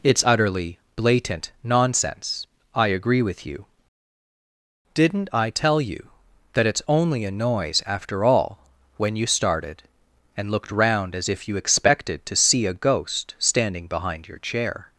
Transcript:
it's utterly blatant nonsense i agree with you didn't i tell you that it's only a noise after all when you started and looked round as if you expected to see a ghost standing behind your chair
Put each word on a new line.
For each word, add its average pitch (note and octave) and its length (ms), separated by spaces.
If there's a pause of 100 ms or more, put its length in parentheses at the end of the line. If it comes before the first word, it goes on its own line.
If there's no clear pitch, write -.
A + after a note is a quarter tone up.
it's C3 200
utterly G2 560 (160)
blatant A#2 560 (100)
nonsense B2 840 (280)
i A2 140
agree A2+ 340
with G2 240
you C#2+ 200 (1300)
didn't F#3+ 400
i A2+ 160
tell D3+ 320
you G2 260 (460)
that A2+ 120
it's G#2+ 220
only D3+ 380
a G2 60
noise G2+ 540
after G2 380
all A2+ 360 (360)
when G#2+ 220
you A2 80
started D#2+ 580 (540)
and G#2 120
looked G#2 220
round G#2 420
as F2+ 140
if G2+ 220
you G2+ 80
expected - 680
to - 120
see A#2 300
a F#2 60
ghost - 680
standing F#2 500
behind E2+ 380
your - 120
chair - 500 (100)